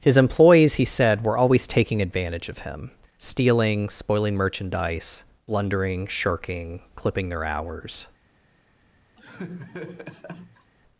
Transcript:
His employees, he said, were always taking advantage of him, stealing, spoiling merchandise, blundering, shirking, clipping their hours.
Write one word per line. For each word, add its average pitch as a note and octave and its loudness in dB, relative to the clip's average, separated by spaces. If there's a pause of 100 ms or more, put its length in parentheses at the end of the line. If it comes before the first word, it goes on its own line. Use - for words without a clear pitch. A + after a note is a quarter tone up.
His C3+ 4
employees, D#3 6
he - 0
said, A2 2
were A2 0
always B2+ 4
taking A2 0
advantage F2+ -4
of - -14
him, D2+ -12 (300)
stealing, A2 2
spoiling G#2 -2
merchandise, F2 -2 (240)
blundering, F#2+ -2
shirking, F2 -6 (140)
clipping F#2+ -4
their E2 -6
hours. D#2 -8 (3000)